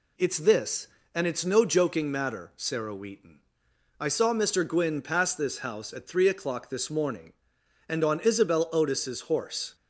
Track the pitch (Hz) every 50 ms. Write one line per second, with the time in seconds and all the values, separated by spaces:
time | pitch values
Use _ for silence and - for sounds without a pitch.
0 | _ _ _ - 180 175 185 - 151 202 220 147 110 - - - - _ _ _
1 | _ _ _ 170 175 175 160 - - 180 196 220 233 170 170 180 180 170 - 160
2 | 151 147 139 139 139 131 113 95 85 - _ - - - 143 117 110 107 104 98
3 | 101 101 98 _ _ 85 76 71 _ _ _ _ _ _ _ _ _ _ _ _
4 | 151 147 - - 226 226 233 220 208 196 - 185 170 - - 180 175 160 156 143
5 | 135 - 160 175 180 175 - - 147 127 - - - 127 107 107 107 - - 127
6 | - - - 180 185 196 190 190 - 143 127 120 - - 135 120 - - 151 156
7 | 151 139 120 87 82 85 _ _ _ _ _ _ _ _ _ _ _ - 160 165
8 | 156 151 151 165 - 226 220 220 214 165 165 160 170 165 170 160 156 139 135 -
9 | - 131 123 - - - 160 135 95 - - - - - - _ _